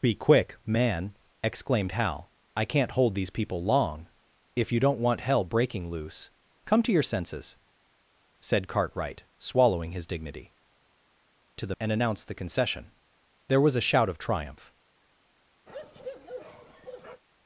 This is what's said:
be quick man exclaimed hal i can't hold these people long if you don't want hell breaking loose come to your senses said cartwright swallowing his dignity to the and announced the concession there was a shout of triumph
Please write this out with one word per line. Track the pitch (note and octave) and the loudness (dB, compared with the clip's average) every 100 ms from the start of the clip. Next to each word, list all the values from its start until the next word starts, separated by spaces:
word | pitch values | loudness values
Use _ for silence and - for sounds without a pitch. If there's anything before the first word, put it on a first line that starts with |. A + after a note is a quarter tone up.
be | B2 | 0
quick | G#2 - C#3+ F#2 - | 0 6 6 6 -8
man | - A2+ B2 F2 F#2+ - _ _ | -2 2 2 0 -4 -10 _ _
exclaimed | A2+ - - A#2 F#2+ | -4 -2 0 0 0
hal | G#2 G#2 D2 - _ _ | 0 -2 -2 -12 _ _
i | - | -6
can't | A2 D3 B2 | 0 0 0
hold | C3 B2 | 2 2
these | G2 F#2+ | 2 -4
people | - G#2 F2+ | -4 -4 -2
long | F#2 C3+ G2 D#2 E2 _ _ _ _ | 2 2 2 -4 -14 _ _ _ _
if | - A2+ | -4 0
you | A#2 | 2
don't | C3+ A#2+ | 2 2
want | A#2+ A2 | 0 0
hell | B2+ C3 | 2 0
breaking | F2 A2+ B2+ G2 E2+ | 2 0 0 -4 -6
loose | E2 D#2 - - _ _ _ | -6 -6 -8 -10 _ _ _
come | - A3+ | 0 2
to | A3+ | 4
your | F3+ | 2
senses | C3 G2+ F2 D2 - - _ _ _ _ _ _ _ _ | 2 -2 -4 -6 -10 -12 _ _ _ _ _ _ _ _
said | - G#2+ F#2 | -2 0 0
cartwright | G#2+ E2+ F#2 D#2 - _ _ | -2 -2 -4 -6 -8 _ _
swallowing | - B2+ B2 F2 E2+ | -2 4 4 4 -4
his | F2+ E2 | -6 -6
dignity | E2 D#2 C#2 - _ _ _ _ _ _ _ _ _ _ - | -6 -8 -12 -18 _ _ _ _ _ _ _ _ _ _ -12
to | G2 | -8
the | F#2+ | -4
and | A2 | -2
announced | A2 A#2 G#2+ - | 0 0 -2 -8
the | |
concession | G2+ F2+ - B2 - - _ _ _ _ _ - | -8 -2 0 0 -4 -12 _ _ _ _ _ 0
there | C3+ | 4
was | D3 B2+ | 4 2
a | - | 2
shout | C#3 G#2+ | 2 2
of | E2 | -2
triumph | - F#2+ D2 C2+ - _ _ _ _ _ _ _ _ _ - C#5+ D5+ - B4+ A#4 - B4 - - - - - G4 G#4+ C5 _ _ | -4 -4 -4 -14 -20 _ _ _ _ _ _ _ _ _ -18 -18 -16 -14 -14 -14 -14 -14 -14 -20 -20 -20 -18 -18 -18 -20 _ _